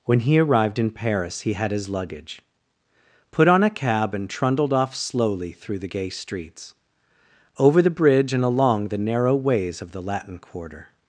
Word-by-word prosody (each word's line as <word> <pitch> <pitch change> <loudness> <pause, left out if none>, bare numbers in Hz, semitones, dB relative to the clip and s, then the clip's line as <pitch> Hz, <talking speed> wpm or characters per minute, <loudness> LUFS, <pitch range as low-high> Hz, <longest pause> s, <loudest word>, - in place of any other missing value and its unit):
When 120 0 +3
he 150 +6 +4
arrived 115 -8 +2
in 110 -1 0
Paris 105 -5 -4
he 110 - -2
had 105 +1 -4
his 100 -1 -5
luggage 90 -6 -9 0.9
put 160 +1 +4
on 180 +3 +7
a 215 - +4
cab 110 - -2
and 100 -2 -6
trundled 135 +5 0
off 130 0 0
slowly 100 -8 -3
through 95 +3 -9
the 95 - -8
gay 95 0 -6
streets, 90 -3 -11 0.8
over 145 +6 +6
the 180 - +3
bridge, 135 -5 +3
and 125 -1 +1
along 125 -4 +2
the 105 - -5
narrow 120 +5 +1
ways 110 -11 -1
of 85 - -13
the 95 - -10
Latin 100 -1 -8
Quarter. 80 -3 -15
110 Hz, 180 wpm, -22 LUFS, 95-135 Hz, 0.9 s, on